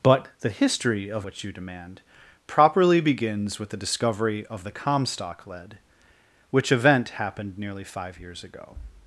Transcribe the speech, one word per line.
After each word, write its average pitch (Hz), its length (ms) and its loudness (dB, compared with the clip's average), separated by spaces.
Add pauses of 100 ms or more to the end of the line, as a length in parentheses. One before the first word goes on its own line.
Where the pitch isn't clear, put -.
But 135 220 6 (160)
the - 80 -2
"history" 107 640 -2
of 104 160 -8
Which 98 220 -12
you 101 80 -8
demand, 92 500 -14 (460)
properly 170 540 6
begins 110 580 0
with 104 100 -8
the 104 80 -8
discovery 107 720 -2
of 101 160 -12
the 101 80 -10
Comstock 123 760 -2
lead, 92 320 -16 (720)
which 131 220 2
event 127 380 4
happened 98 480 -8
nearly 101 260 -10
five 92 360 -10
years 87 240 -16
ago. - 340 -18 (300)